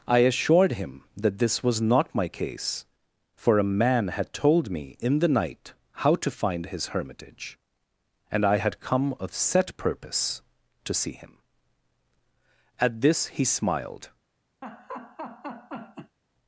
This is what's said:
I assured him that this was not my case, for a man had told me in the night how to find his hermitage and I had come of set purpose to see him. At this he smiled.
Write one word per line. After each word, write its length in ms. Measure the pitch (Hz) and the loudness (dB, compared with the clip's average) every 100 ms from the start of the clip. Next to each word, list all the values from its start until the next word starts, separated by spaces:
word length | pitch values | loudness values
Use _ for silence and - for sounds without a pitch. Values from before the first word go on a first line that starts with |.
| - | 4
I 120 | 123 | 4
assured 540 | 123 127 - 170 185 | 4 2 4 6 6
him 300 | 113 78 67 _ | 0 -6 -10 _
that 220 | - 104 98 | -2 -2 2
this 260 | 117 - | 0 2
was 180 | 123 113 | 0 0
not 340 | 110 120 165 | 2 2 2
my 120 | - 90 | -2 -4
case, 580 | - 76 58 - - - _ _ _ _ | -4 -6 -4 -8 -8 -14 _ _ _ _
for 240 | _ - 104 | _ 4 4
a 140 | 101 | 4
man 360 | 98 120 127 98 | 2 4 2 0
had 240 | 104 95 | -4 -6
told 360 | - 147 170 120 | 2 4 4 0
me 280 | 82 69 62 | -6 -8 -6
in 200 | 120 147 | 0 2
the 80 | 165 | 2
night 460 | 123 87 - - - _ | 2 0 -6 -20 -20 _
how 240 | - 139 | -2 0
to 160 | 170 139 | 2 -2
find 360 | - 98 87 85 | -2 -2 -2 -6
his 200 | 87 - | -8 -4
hermitage 720 | 95 69 64 73 - - - _ _ _ _ _ _ _ | -4 -6 -12 -18 -14 -16 -16 _ _ _ _ _ _ _
and 120 | 107 | 0
I 120 | 104 104 | 2 2
had 220 | 104 - | 0 -4
come 340 | - 131 139 - | -2 0 0 -4
of 140 | 95 | -8
set 420 | - - 185 180 | -4 0 0 0
purpose 680 | - 92 73 - - - - _ _ _ _ | -2 -4 -4 -6 -6 -4 -8 _ _ _ _
to 80 | - | -6
see 180 | - - | -4 -4
him. 280 | - - _ _ _ _ _ _ _ _ _ _ _ _ _ _ _ | -8 -20 _ _ _ _ _ _ _ _ _ _ _ _ _ _ _
At 220 | 123 113 | -2 2
this 260 | 135 165 - | 2 2 -4
he 160 | - | -2
smiled. 680 | 127 - 104 76 53 50 - _ _ _ _ _ 254 - - - - - 294 - 294 240 - 262 - - - _ _ _ | -2 0 0 -2 -4 -14 -18 _ _ _ _ _ -18 -18 -14 -14 -14 -14 -14 -12 -14 -14 -12 -14 -14 -18 -20 _ _ _